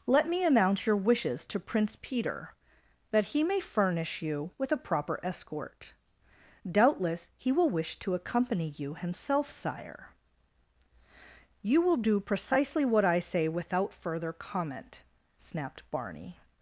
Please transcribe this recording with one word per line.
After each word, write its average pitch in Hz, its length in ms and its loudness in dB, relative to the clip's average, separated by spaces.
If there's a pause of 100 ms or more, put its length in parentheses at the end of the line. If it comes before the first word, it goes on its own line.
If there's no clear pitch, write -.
Let 285 200 4
me 349 160 0
announce 202 420 4
your 214 100 4
wishes 196 500 0
to - 140 -4
Prince - 420 -2
Peter 170 520 -6 (580)
that 214 140 4
he 294 180 0
may 381 160 2
furnish 180 640 0
you 151 360 -4
with 269 140 -2
a 302 60 2
proper 156 460 -2
escort. - 680 -8 (760)
Doubtless 202 680 4
he 254 140 0
will 320 180 4
wish 165 300 -2
to 185 140 -2
accompany 180 600 0
you 143 180 -6
himself, 277 580 -2
sire." - 580 -8 (1500)
"You 262 200 4
will 349 160 4
do 214 220 2
precisely 269 680 0
what 220 200 4
I 175 140 4
say 165 280 -2
without 175 460 -2
further 165 400 -6
comment," - 680 -8 (360)
snapped - 540 -10
Barney. 107 480 -8 (220)